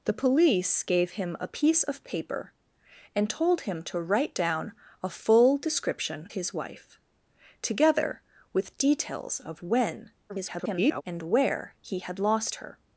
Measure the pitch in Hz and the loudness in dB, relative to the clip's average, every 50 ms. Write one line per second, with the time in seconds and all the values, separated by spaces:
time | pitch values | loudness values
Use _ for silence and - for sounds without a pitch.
0 | _ - 208 - - 254 262 294 349 320 220 180 185 - - - - - 180 175 | _ -2 -2 2 2 4 4 6 6 6 4 2 0 -2 -4 -4 -2 0 2 2
1 | 180 175 - - 185 175 175 - - - - - 302 311 320 330 - - 269 - | 2 0 -2 -6 -6 -6 -6 -6 -8 -10 -4 2 2 2 2 2 -2 -2 -6 -8
2 | _ - - 165 - - - - - - _ _ _ _ _ _ _ _ - - | _ -6 -6 -6 -4 -6 -6 -8 -8 -10 _ _ _ _ _ _ _ _ -20 -20
3 | - - _ 208 208 208 - - 320 349 359 - - 220 175 160 165 - - 175 | -20 -4 _ -2 0 0 0 0 2 2 2 2 0 -6 -6 -6 -6 -6 -4 -4
4 | 170 165 196 233 302 - _ - 170 170 165 160 160 208 - _ - - - _ | 0 2 2 2 2 0 _ -2 0 0 0 -2 -4 -8 -12 _ -20 -20 -12 _
5 | - 180 - - - - 220 233 240 262 285 277 - 311 - - - - - - | -8 -8 -8 -4 2 6 6 8 8 6 4 2 -2 -2 -4 -2 -2 -2 -4 -4
6 | - - 151 147 160 - - 190 180 - - 156 135 - - - - _ - _ | -6 -8 -8 -10 -10 -10 -8 -8 -8 -6 -6 -6 -8 -8 -12 -16 -20 _ -20 _
7 | _ _ _ _ _ _ _ _ _ - _ _ - - 208 214 294 320 302 - | _ _ _ _ _ _ _ _ _ -20 _ _ -6 -6 2 4 4 4 4 4
8 | - - - - _ _ _ _ _ _ - 190 196 - _ _ 269 277 294 - | 0 -2 -4 -8 _ _ _ _ _ _ -2 -2 -2 -2 _ _ 2 2 4 2
9 | - - 143 92 - - - - - - 165 - 180 175 220 254 233 175 - - | 0 -6 -6 -8 -6 -8 -10 -8 -8 -10 -10 -8 -2 0 2 2 2 0 -2 -6
10 | - - _ _ _ _ 202 196 180 - - 175 - - 180 175 196 285 - 131 | -14 -18 _ _ _ _ -8 -8 -8 -6 -6 -6 -4 -2 0 2 2 2 2 0
11 | - - 175 170 160 165 190 262 269 202 - - - - _ _ _ - - 180 | -6 -6 -6 -6 -2 2 2 2 4 2 0 -4 -8 -12 _ _ _ -6 -6 -6
12 | - - 180 196 196 208 220 220 220 - - - - - - _ _ _ _ | -4 -8 -4 -2 0 0 2 0 -2 -6 -8 -8 -14 -16 -16 _ _ _ _